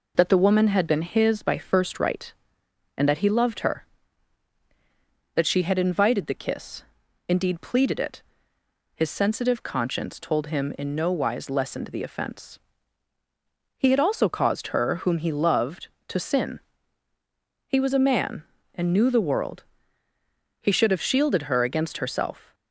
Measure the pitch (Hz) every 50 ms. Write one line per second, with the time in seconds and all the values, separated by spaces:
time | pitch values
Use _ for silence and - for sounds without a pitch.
0 | _ _ _ - 180 - 196 180 180 202 208 214 220 214 196 202 170 160 156 151
1 | 165 - - 220 220 220 220 214 - - 147 151 - - - 185 185 - - -
2 | - - - - - - - _ _ _ _ _ _ _ _ _ _ _ _ -
3 | 147 143 147 147 190 202 208 233 240 240 214 - - - - - - _ _ _
4 | _ _ _ _ _ _ _ _ _ _ _ _ _ _ _ _ _ _ _ _
5 | _ _ _ _ _ _ _ - 165 - - 185 170 170 190 185 180 185 170 202
6 | 202 220 247 214 156 - 131 - - - - - - - - - - _ _ _
7 | _ _ _ _ _ - 180 180 185 180 175 - - - - 254 269 220 170 -
8 | 80 - - - _ _ _ _ _ _ _ _ _ _ _ _ _ _ _ _
9 | 160 - - - 202 208 214 - 240 247 247 233 _ - - 135 120 123 - -
10 | - - - - - - 156 156 147 151 156 143 139 143 - - 143 143 143 151
11 | 160 180 185 160 135 113 120 - 143 - 135 135 131 - - - - - - 110
12 | 90 - - - 85 85 - - - - - _ _ _ _ _ _ _ _ _
13 | _ _ _ _ _ _ _ _ _ _ _ _ _ _ _ _ - 262 262 262
14 | 277 392 440 - 220 170 - - 143 117 101 - - - - - 120 127 165 175
15 | - 185 170 160 156 170 147 147 160 170 139 117 117 135 180 - - - _ _
16 | _ - - 185 - - - 269 156 - - - _ _ _ _ _ _ _ _
17 | _ _ _ _ _ _ _ _ _ _ _ _ _ _ - 269 262 269 262 269
18 | 262 277 262 180 - - - 156 - _ _ _ _ _ _ - 175 175 175 196
19 | 233 254 240 240 185 151 135 110 78 50 - - _ _ _ _ _ _ _ _
20 | _ _ _ _ _ _ _ _ _ _ _ _ _ 208 185 - 226 208 190 175
21 | - - - 262 294 302 220 160 135 - 135 123 123 127 139 160 160 - - -
22 | 131 127 - - - - - - - _ _ _ _ _